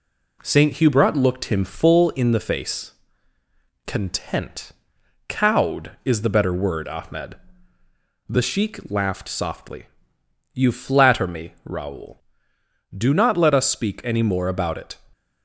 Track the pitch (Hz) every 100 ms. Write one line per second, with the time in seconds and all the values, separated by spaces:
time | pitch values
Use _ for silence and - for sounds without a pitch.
0 | _ _ _ _ - 143 151 - 156 127
1 | 196 151 127 127 - 98 95 - 165 170
2 | 175 - 120 113 - 73 - - - _
3 | _ _ _ _ _ _ _ _ - -
4 | 95 - - - 82 - - _ _ _
5 | _ _ - - 214 220 87 80 82 -
6 | - 110 107 104 92 90 98 80 71 80
7 | - 78 67 - - - _ _ _ _
8 | _ _ - 123 - 190 214 - - 101
9 | 98 95 - - 87 80 - 64 - _
10 | _ _ _ _ _ - 127 113 - 139
11 | 131 120 90 85 82 _ 82 85 71 67
12 | - - _ _ _ _ _ _ _ 98
13 | 120 156 240 175 160 139 - - 110 -
14 | 120 113 110 92 90 92 87 80 - -
15 | _ _ _ _